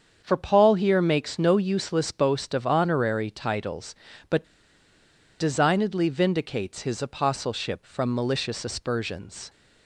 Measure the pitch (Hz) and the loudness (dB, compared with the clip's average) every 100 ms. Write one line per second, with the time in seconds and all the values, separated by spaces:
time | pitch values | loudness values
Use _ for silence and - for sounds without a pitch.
0 | _ _ - 180 - 202 214 202 196 190 | _ _ -2 -2 4 6 6 6 4 4
1 | 170 151 - - 170 196 185 190 - 160 | 4 2 -2 0 4 4 2 -2 0 -2
2 | 156 - 139 139 - 131 123 156 170 151 | -2 0 0 0 -2 -4 0 0 2 0
3 | 117 110 107 - 120 107 101 80 - - | 0 0 -4 -6 -4 -4 -4 -8 -12 -20
4 | - - _ 160 - _ _ _ _ _ | -20 -20 _ -4 -4 _ _ _ _ _
5 | _ _ _ _ 160 139 151 190 214 180 | _ _ _ _ -2 2 4 4 0 0
6 | 165 139 185 165 - 123 95 - 135 117 | -2 2 0 0 -4 -6 -6 -8 -6 -6
7 | 139 - 139 131 127 - - 87 _ - | -8 -2 -2 0 -6 -6 -6 -8 _ -4
8 | 123 120 120 135 - 113 117 - - 117 | -2 -2 -2 -2 -4 -8 -8 -8 -4 -4
9 | 107 90 107 - - _ _ _ | -4 -10 -14 -18 -20 _ _ _